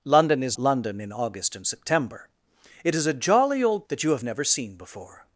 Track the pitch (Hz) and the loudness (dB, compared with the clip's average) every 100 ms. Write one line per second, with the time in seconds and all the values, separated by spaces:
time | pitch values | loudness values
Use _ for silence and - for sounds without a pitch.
0 | 139 151 160 143 131 120 135 131 110 101 | 6 6 6 0 0 0 0 0 -2 -8
1 | 104 107 117 98 - 101 95 - - 160 | -10 -6 -6 -4 -6 -6 -8 -8 -2 -2
2 | 120 113 - _ _ _ - - 170 165 | -2 -10 -20 _ _ _ -20 -4 -2 0
3 | 151 135 170 226 277 277 240 208 - 139 | -2 -2 4 4 4 2 0 0 -4 -2
4 | 156 139 120 110 143 - 113 92 90 101 | 0 0 -2 -4 -2 -2 -4 -14 -16 -16
5 | 85 - _ | -16 -20 _